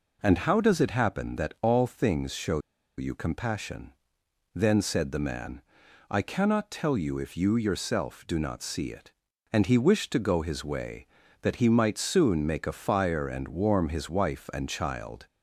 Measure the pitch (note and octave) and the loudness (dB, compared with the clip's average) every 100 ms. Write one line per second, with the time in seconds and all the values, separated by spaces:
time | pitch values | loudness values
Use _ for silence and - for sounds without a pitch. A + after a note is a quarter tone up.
0 | _ _ G#2 F2 D#3 G3+ A3 E3 B2+ A2+ | _ _ 4 4 4 4 4 4 2 2
1 | G#2+ - A#1+ A#1+ D2+ - A2+ A#2+ B2+ - | 0 0 -6 -4 -6 0 2 4 2 0
2 | B2 D2+ C2+ - - D#2 - _ _ - | 0 2 -2 -4 -2 -2 -4 _ _ -8
3 | C2 B1+ E2 D2+ A#2+ G#2+ - A1+ - _ | -6 -4 -4 -4 -4 -6 -8 -12 -14 _
4 | _ _ _ _ _ - G#2+ G#2+ - F#2 | _ _ _ _ _ 0 4 4 2 -2
5 | D2 D2 C#2+ A#1+ A#1+ B1+ _ _ _ - | -2 -2 -4 -4 -10 -14 _ _ _ -20
6 | _ G2+ - - G3+ G#3+ - - D#3 B2 | _ -4 -4 0 0 0 -4 -4 -2 0
7 | D2 C#2 C2+ E2 G2 A#2 G#2 E2+ - A2 | -2 -4 -6 -2 0 2 0 -2 -2 -2
8 | C2 - - E2 C#2+ A#1+ - - C2 A1+ | -4 -10 -4 -2 -2 -6 -8 -6 -6 -8
9 | - _ _ _ _ A2 G2+ B2 C#3 G#3+ | -18 _ _ _ _ 2 4 4 6 2
10 | - C#3 G2+ E2+ D#2+ C#2+ D2 C#2 A#1 A1+ | 0 -2 0 0 0 -6 -4 -6 -6 -12
11 | - _ _ _ G#2 - A#2+ A#2 A2 F#2+ | -18 _ _ _ -4 2 4 6 4 0
12 | - F#3+ C#3 E2 D2+ D2+ - - - G2+ | 0 4 4 4 0 -2 -4 -6 0 0
13 | F#2 E2 C#2 C2 C2+ D#2+ G#2 G2+ D#2+ D#2+ | 2 0 -4 -6 -8 -2 2 2 0 -4
14 | C#2+ F2+ F2+ C#2 - C#2 C2+ - D#2 B1 | -4 -2 -2 -4 -10 -8 -6 -4 -6 -6
15 | A1 A1+ - _ | -10 -16 -20 _